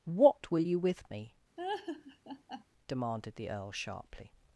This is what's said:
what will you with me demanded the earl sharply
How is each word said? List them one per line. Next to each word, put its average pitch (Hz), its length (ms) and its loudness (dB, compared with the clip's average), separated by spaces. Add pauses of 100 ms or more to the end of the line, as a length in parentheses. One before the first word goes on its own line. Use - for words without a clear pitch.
what 208 460 6
will 170 180 2
you 175 120 2
with 180 300 0
me 107 260 -12 (1500)
demanded 117 480 -4
the 107 140 -8
earl 101 220 -6
sharply - 600 -12 (240)